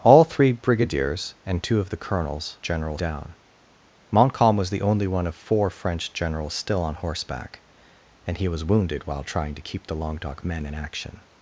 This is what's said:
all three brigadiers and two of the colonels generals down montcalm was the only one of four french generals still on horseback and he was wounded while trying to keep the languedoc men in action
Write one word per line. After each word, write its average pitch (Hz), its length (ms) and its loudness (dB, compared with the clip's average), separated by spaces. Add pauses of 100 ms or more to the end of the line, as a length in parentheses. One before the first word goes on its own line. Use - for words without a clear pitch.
all 143 200 12
three 139 280 4
brigadiers 92 840 0 (100)
and 90 160 -2
two 113 180 2
of 92 100 -2
the - 80 -6
colonels 78 640 -4
generals 78 400 -4
down 76 380 -6 (760)
montcalm 113 460 4
was 92 140 -2
the 98 100 -4
only 101 260 0
one 92 200 0
of 85 100 -4
four 104 340 0
french - 440 -6
generals 78 400 -4
still - 280 -2
on 78 120 -4
horseback - 680 -8 (640)
and 90 120 -4
he 92 100 -2
was 82 160 -4
wounded 82 420 0
while 71 160 -6
trying 73 320 -4
to 71 80 -12
keep - 240 -10
the - 80 -8
languedoc 78 500 -8
men 82 200 -4
in 73 100 -8
action - 460 -12 (220)